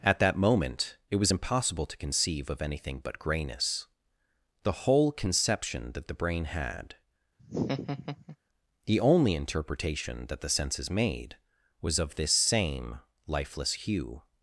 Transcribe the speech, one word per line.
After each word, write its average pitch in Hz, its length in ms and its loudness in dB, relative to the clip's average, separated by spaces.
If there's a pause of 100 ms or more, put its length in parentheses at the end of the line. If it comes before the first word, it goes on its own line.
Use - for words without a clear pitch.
At 101 160 6
that 95 180 6
moment 95 600 2 (120)
it 104 80 0
was 98 140 4
impossible 92 560 0
to - 120 -14
conceive 73 520 -2
of 71 120 -4
anything 73 380 -6
but - 200 -8
grayness. 78 680 -2 (760)
The - 220 -2
whole 143 260 6
conception 87 800 -2
that - 140 -10
the - 60 -6
brain 85 320 0
had, 76 500 -6 (1900)
the 104 140 4
only 135 340 6
interpretation 71 920 -4
that 65 140 -6
the 78 100 -8
senses 69 400 -2
made 87 460 -2 (460)
was 80 160 0
of 78 180 -2
this 78 160 0
same, 67 680 0 (260)
lifeless 73 480 -2
hue. 67 500 -4 (180)